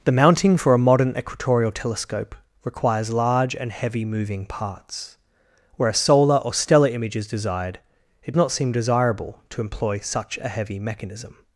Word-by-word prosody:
The 145 Hz, -, +3 dB
mounting 170 Hz, +8 st, +6 dB
for 140 Hz, -6 st, +4 dB
a 120 Hz, -, +5 dB
modern 130 Hz, +1 st, +4 dB
equatorial 120 Hz, -1 st, -1 dB
telescope 115 Hz, 0 st, -6 dB, 0.3 s
requires 110 Hz, 0 st, -2 dB
large 125 Hz, +2 st, +1 dB
and 125 Hz, -3 st, -7 dB
heavy 115 Hz, +1 st, -5 dB
moving 105 Hz, -3 st, -6 dB
parts. 100 Hz, -2 st, -10 dB, 0.6 s
Where -, -, +1 dB
a -, -, -3 dB
solar 145 Hz, +6 st, +5 dB
or 120 Hz, -3 st, -4 dB
stellar 150 Hz, -4 st, +5 dB
image 115 Hz, -3 st, -5 dB
is 105 Hz, -2 st, -5 dB
desired 90 Hz, -5 st, -5 dB, 0.5 s
it -, -, -10 dB
not 175 Hz, 0 st, +3 dB
seem 130 Hz, -5 st, -1 dB
desirable 120 Hz, -1 st, -1 dB
to -, -, -7 dB
employ 105 Hz, -1 st, -4 dB
such 105 Hz, -, -5 dB
a -, -, -6 dB
heavy 105 Hz, -2 st, -7 dB
mechanism. 110 Hz, 0 st, -10 dB
115 Hz, 160 wpm, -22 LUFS, 110-130 Hz, 0.6 s, mounting